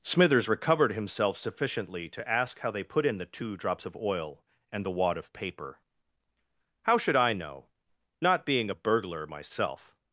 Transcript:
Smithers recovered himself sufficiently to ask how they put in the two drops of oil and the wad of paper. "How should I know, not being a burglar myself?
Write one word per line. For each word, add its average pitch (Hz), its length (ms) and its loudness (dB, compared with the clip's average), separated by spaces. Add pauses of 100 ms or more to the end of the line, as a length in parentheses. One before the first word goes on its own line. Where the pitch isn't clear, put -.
Smithers 139 460 4
recovered 135 440 4
himself 101 440 -2
sufficiently 92 720 -6
to - 180 -10
ask 120 320 -2
how 117 120 -2
they 104 120 -6
put 151 220 -2
in 120 120 0
the 87 80 -6
two 110 300 -8
drops 90 300 -4
of 87 100 -10
oil 87 480 -4 (280)
and 101 140 -4
the 95 60 -2
wad 87 260 2
of - 160 -12
paper. 78 480 -10 (1000)
"How 233 140 4
should 160 180 0
I 120 180 4
know, 73 340 -8 (520)
not 170 240 2
being 120 280 0
a 95 40 -2
burglar 90 540 0
myself? 76 720 -6 (160)